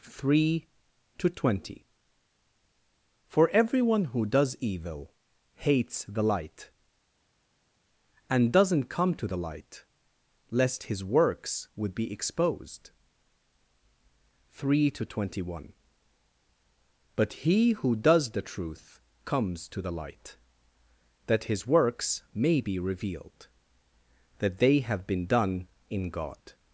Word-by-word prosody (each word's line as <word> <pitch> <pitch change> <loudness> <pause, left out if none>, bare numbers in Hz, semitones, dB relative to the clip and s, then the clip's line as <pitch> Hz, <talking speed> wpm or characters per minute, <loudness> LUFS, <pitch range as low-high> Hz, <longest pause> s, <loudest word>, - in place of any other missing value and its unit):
Three 155 +3 +1 0.5
to 180 - +3
twenty 130 - -3 1.4
For 160 +1 +4
everyone 225 -1 +4
who 120 -6 -2
does 135 +5 +2
evil 85 - -6 0.4
hates 125 -4 0
the 105 +1 -3
light, 100 -8 -2 1.6
and 120 -2 +4
doesn't 185 -6 +5
come 180 +5 0
to 110 - -5
the 95 - -5
light, 80 -4 -9 0.6
lest 125 +1 +1
his 95 -4 -5
works 95 - +1
would 105 -3 -5
be 115 -2 -4
exposed. 165 - -3 1.6
Three 145 +1 +2
to 110 - -6
twenty 95 -3 -5
one 80 -4 -12 1.4
But - - +1
he 210 - +4
who 130 - 0
does 150 +1 +5
the 100 - -4
truth 80 -7 -10 0.2
comes 90 -1 -2
to 95 - -7
the 90 -1 -5
light, 80 -3 -11 0.9
that 110 -1 +1
his 105 -2 -3
works 125 -5 +3
may 150 +6 +2
be 100 -4 -4
revealed, 95 -1 -6 0.9
that 95 -1 -2
they 135 +3 +6
have 105 -6 -4
been 90 -3 -2
done 95 -4 +1 0.2
in 95 -5 -4
God." - - -9
115 Hz, 110 wpm, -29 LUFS, 95-145 Hz, 1.6 s, they